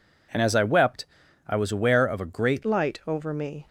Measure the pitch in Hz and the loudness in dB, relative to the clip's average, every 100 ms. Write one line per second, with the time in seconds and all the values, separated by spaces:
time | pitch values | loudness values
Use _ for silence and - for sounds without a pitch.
0 | _ _ _ 113 113 110 104 170 127 - | _ _ _ 2 4 4 4 4 2 0
1 | - _ _ _ - 107 101 104 120 123 | -20 _ _ _ -6 -4 -2 0 2 4
2 | 123 92 87 - 120 143 220 208 151 - | 2 -2 -8 -4 -2 -2 -2 -2 -2 -6
3 | - 156 156 151 147 147 - | -8 -8 -6 -8 -10 -12 -16